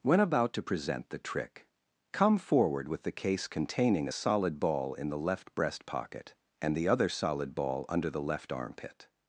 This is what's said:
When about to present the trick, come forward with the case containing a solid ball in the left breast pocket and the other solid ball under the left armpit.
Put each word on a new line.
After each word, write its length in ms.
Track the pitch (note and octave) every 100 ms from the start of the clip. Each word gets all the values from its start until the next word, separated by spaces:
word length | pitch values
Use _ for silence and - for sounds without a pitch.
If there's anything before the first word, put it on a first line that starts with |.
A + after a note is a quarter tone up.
When 160 | B2 F3+
about 340 | G3 C#3 A#2
to 100 | -
present 480 | - F2 C#2+ C2 -
the 80 | D2
trick, 500 | - - - - _ _ _ _ _
come 240 | - G3+ G#3
forward 500 | - C#3+ F#2 C#2 C#2
with 160 | D#2+
the 80 | F#2
case 360 | - G2 G2 -
containing 600 | D#2+ D2+ - B2 F2+ C#2
a 60 |
solid 480 | - - G#2+ F#2 D2
ball 340 | E2+ C#2+ C2+
in 160 | C2 D2
the 80 | D2
left 380 | E2 F#2 -
breast 320 | - D#2 - -
pocket 480 | C2 A#1 - - _ _ _
and 140 | D#2
the 140 | D#2 F2
other 180 | B2+ G2
solid 480 | - F2 C#2+ C#2
ball 300 | C#2 C2+ C2 C2+
under 240 | F2 D#2+
the 100 | D2
left 300 | D2 D#2 -
armpit. 560 | C2 A#1 - - _ - _